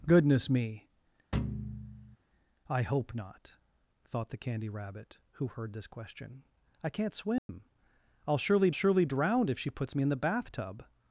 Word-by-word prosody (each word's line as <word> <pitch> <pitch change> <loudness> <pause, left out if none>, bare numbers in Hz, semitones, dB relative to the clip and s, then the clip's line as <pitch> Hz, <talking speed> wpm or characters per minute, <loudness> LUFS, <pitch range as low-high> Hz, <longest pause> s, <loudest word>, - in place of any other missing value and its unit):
"Goodness 145 -8 +7
me, 115 -5 0 1.8
I 125 -1 +1
hope 120 -3 -1
not!" 105 -5 -11 0.5
thought 115 -1 -5
the - - -9
Candy 110 -4 -5
Rabbit, 105 0 -11 0.2
who 140 - -4
heard 115 -2 -9
this 110 -2 -10
question. 130 +4 -14 0.4
"I 160 - -2
can't 210 +3 -3
swim! 235 +5 -3 0.6
I'll 150 - +3
surely 195 +5 +5
surely 190 -1 +5
drown 170 - +3
if - - -1
she 145 - -3
puts 140 +1 -5
me 140 - +2
in 140 - +3
the 140 -3 0
bathtub!" 240 +2 -3
135 Hz, 145 wpm, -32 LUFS, 115-170 Hz, 1.8 s, Goodness